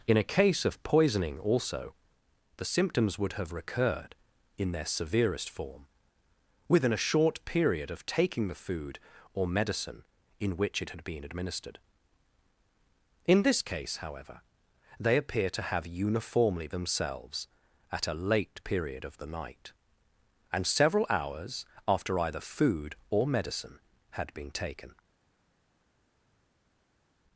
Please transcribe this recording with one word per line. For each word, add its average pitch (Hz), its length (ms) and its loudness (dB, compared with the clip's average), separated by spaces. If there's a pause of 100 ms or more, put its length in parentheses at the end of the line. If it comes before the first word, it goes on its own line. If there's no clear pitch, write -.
In 110 100 6
a 107 60 4
case - 420 4
of - 160 0
poisoning 104 580 2
also, 104 540 -2 (640)
the - 80 -6
symptoms 127 540 2
would 98 140 -2
have 85 200 -6
recurred 87 640 -2 (420)
in 95 140 0
their 80 140 -4
severest 92 640 0
form 69 360 -12 (840)
within 127 260 4
a - 140 0
short 156 360 4
period 98 480 0
of 85 140 -8
taking - 420 0
the 85 80 -6
food 76 420 -6 (360)
or 95 120 0
medicine 90 580 -2 (360)
in 98 160 -2
which 98 260 -2
it 90 100 -8
had 82 140 -14
been 78 200 -8
administered. 87 560 -8 (1500)
In 196 160 8
this 262 200 4
case, 76 360 -6
however, 69 440 -10 (580)
they 113 160 4
appear 117 340 0
to - 120 -6
have 85 260 -4
uniformly 101 800 0
themselves 71 800 -4 (420)
at - 180 -4
a 82 200 -4
late 107 360 0
period 71 420 -2
of 69 100 -12
the - 100 -12
night, 78 460 -10 (800)
and 92 140 -2
several 170 440 4
hours 78 540 -4 (240)
after 95 320 2
either 78 220 -2
food 82 540 -2 (140)
or 107 160 4
medicine - 540 -4 (320)
had 85 220 -6
been 71 180 -8
taken. - 460 -8 (2500)